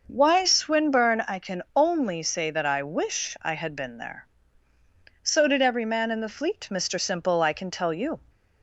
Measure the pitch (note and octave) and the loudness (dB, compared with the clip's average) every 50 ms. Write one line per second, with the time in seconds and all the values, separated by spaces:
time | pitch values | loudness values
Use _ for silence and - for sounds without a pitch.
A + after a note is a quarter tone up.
0 | _ - - A3+ C#4 D#4 E4+ F#4 F#4 F4 - - - - D#4 D4+ D#4 D4+ C4+ B3 | _ -10 2 4 6 6 6 4 4 4 2 2 2 2 2 2 2 4 4 4
1 | A#3+ A#3 A3+ A3 - - G3 F#3 - - F#3+ F3+ - _ _ C4+ D4+ E4+ F4 D#4+ | 4 4 2 0 -2 -4 -6 -8 -6 -8 -8 -8 -8 _ _ 4 4 4 4 0
2 | C4 G#3 E3+ E3 D#3+ - - F3+ D#3+ D#3 D3+ D#3 D3 D3 C#3 C#3 C#3+ D3 D#3+ B3+ | 0 0 -2 -2 -4 -4 -2 -2 -2 -2 -2 0 0 2 0 0 -2 -4 -4 -4
3 | G4 A4 - - - - - - - D#3+ D#3+ D3+ E3 D#3+ D3 D3 C3+ B2 A#2 A2+ | -2 -2 -4 -6 -6 -8 -10 -6 -6 -6 -4 -4 -6 -6 -6 -6 -8 -8 -8 -12
4 | - - - - - _ _ _ _ _ _ _ _ _ _ _ _ _ _ _ | -12 -12 -12 -14 -18 _ _ _ _ _ _ _ _ _ _ _ _ _ _ _
5 | _ - _ _ _ - - D#4+ D4 D4 C#4+ C4+ C4 B3+ A#3 A#3+ A3+ A3 A3+ A3+ | _ -20 _ _ _ 0 2 4 4 4 4 4 2 2 2 0 -2 -2 -2 -2
6 | A3+ A3+ A3+ A3 A3 G#3+ - - C#4+ E4+ G#4+ _ - - G3+ F3+ - - - F3 | 0 -2 -2 -4 -6 -8 -6 -4 -4 -4 -4 _ -8 -6 -4 -4 -4 -2 -4 -4
7 | - - F#3+ F3 - F#3 F3 E3+ E3 D#3 D#3 - F#3+ F#3 - - F3+ E3+ D#3+ E3 | -2 -2 -4 -2 0 0 2 4 2 2 0 -2 -8 -8 -4 -2 -2 -2 -2 -2
8 | A#3 D#4+ - B2+ - _ _ _ _ _ _ _ | -4 -4 -6 -8 -12 _ _ _ _ _ _ _